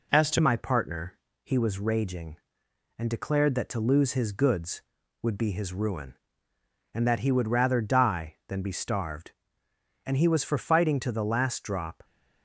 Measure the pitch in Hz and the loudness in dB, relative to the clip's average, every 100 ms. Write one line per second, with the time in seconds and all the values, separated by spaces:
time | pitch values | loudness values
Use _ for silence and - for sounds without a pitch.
0 | _ 151 151 - 151 120 - 123 - 82 | _ 2 4 2 2 2 0 0 0 -6
1 | 90 _ _ _ _ 131 113 95 104 113 | -6 _ _ _ _ 0 0 0 0 0
2 | 104 90 80 78 _ _ _ _ _ - | -2 -6 -10 -12 _ _ _ _ _ -8
3 | 117 117 - 151 147 123 - 117 113 139 | -4 -4 -2 2 2 0 -4 -2 2 4
4 | 135 131 110 98 135 92 85 - _ _ | 2 0 -2 2 2 2 -4 -12 _ _
5 | _ _ 117 101 110 92 95 92 107 85 | _ _ -4 -2 -2 -2 -6 -2 -2 -2
6 | 67 - _ _ _ _ _ _ _ 117 | -8 -16 _ _ _ _ _ _ _ -2
7 | 117 113 131 127 110 120 127 127 107 131 | 0 2 2 2 2 2 2 0 2 4
8 | 120 87 80 _ - 98 95 90 - 104 | 4 0 -6 _ -6 -4 -4 -6 -4 -4
9 | 82 76 - _ _ _ _ _ _ _ | -4 -8 -14 _ _ _ _ _ _ _
10 | - 135 170 160 - 139 - 165 165 143 | -4 2 2 2 0 -4 2 2 4 0
11 | 127 110 107 117 127 - - 95 82 - | -2 -2 0 0 0 -4 -6 -4 -4 -10
12 | - _ _ _ | -20 _ _ _